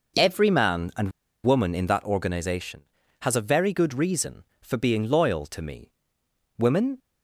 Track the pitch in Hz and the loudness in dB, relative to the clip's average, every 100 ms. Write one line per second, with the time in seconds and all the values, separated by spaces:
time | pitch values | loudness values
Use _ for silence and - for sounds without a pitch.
0 | _ - 180 185 208 170 104 87 87 - | _ 2 2 4 4 4 2 0 -4 -4
1 | 98 - _ _ 117 135 92 87 92 101 | -6 -6 _ _ 2 2 2 0 0 -2
2 | - 101 95 87 87 90 - - 71 _ | 0 -2 -2 -4 -4 -6 -8 -16 _ _
3 | _ _ 131 120 107 147 196 180 165 123 | _ _ -2 -2 0 0 0 0 -2 0
4 | 175 170 - - _ _ - 123 123 110 | -2 -2 -6 -10 _ _ -6 -2 0 0
5 | 110 151 156 82 73 - 78 60 - _ | 2 2 2 -2 -6 -10 -10 -12 -18 _
6 | _ _ _ _ _ - 117 160 254 262 | _ _ _ _ _ 0 2 2 0 -6
7 | _ _ | _ _